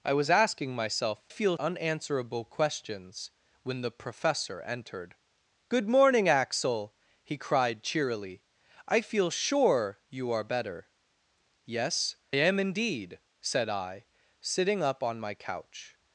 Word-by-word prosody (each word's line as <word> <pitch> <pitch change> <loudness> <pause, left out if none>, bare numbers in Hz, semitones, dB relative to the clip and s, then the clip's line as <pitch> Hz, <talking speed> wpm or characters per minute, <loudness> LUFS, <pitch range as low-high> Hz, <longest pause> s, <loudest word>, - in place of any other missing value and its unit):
I 140 - +1
was 145 +2 +2
asking 170 -9 +4
myself 110 -1 -1
feel 195 -6 0
unanswerable 155 -7 -3
questions 110 -11 -4 0.3
when 130 0 -5
the 120 -1 -3
Professor 120 - -3
entered. 120 -2 -9 0.5
"Good 240 -3 +1
morning, 255 -5 +7
Axel," 115 -6 +2 0.3
he 150 - -6
cried 120 -5 +1
cheerily. 110 - -2 0.4
"I 220 - +4
feel 205 -5 0
sure 250 - +3
you 130 -2 -5
are 110 -2 0
better." 120 +2 -5 0.8
"Yes, - - 0 0.2
am 180 +8 +5
indeed," 195 - -2 0.2
said 115 - 0
I, 95 -1 -6 0.3
sitting 185 -2 +1
up 135 -1 0
on 115 -1 -2
my 105 -2 -6
couch. - - -11
135 Hz, 125 wpm, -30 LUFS, 110-180 Hz, 0.8 s, morning